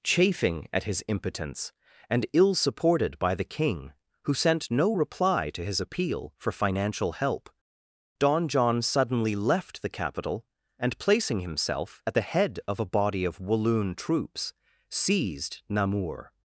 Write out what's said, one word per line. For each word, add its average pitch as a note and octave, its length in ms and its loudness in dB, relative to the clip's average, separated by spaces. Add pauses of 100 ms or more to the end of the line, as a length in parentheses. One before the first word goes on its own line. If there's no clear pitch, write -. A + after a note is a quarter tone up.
Chafing B2 680 2
at F#2 100 0
his G2+ 240 -4
impotence, F2+ 640 -4 (380)
and A#2+ 240 2
ill F#3+ 220 6
supported - 640 2
by F2+ 160 2
the F2+ 80 -4
king, F2 500 -2 (300)
who C#3+ 100 0
sent D#3+ 380 0
no E3 240 2
reply E3 580 0
to F2 140 -8
his F#2+ 140 -2
appeal G#2 580 -4
for - 140 -2
financial G2 640 0
help, B2+ 360 -4 (680)
Don D3+ 300 4
John A#2+ 320 2
suddenly A#2 540 0
left B2 460 -2
the G2+ 80 -4
capital E2 560 -4 (320)
and, B2 220 -2
placing G3+ 400 2
himself D#2+ 680 -4
at A2 100 -2
the A#2+ 100 4
head D#3+ 440 -2
of G2+ 120 -4
a A2 60 0
body G2+ 400 2
of F2 160 -4
Walloon G#2+ 540 2
troops, - 580 -4 (360)
seized A#2 800 -2
Namur. G2 640 -2 (180)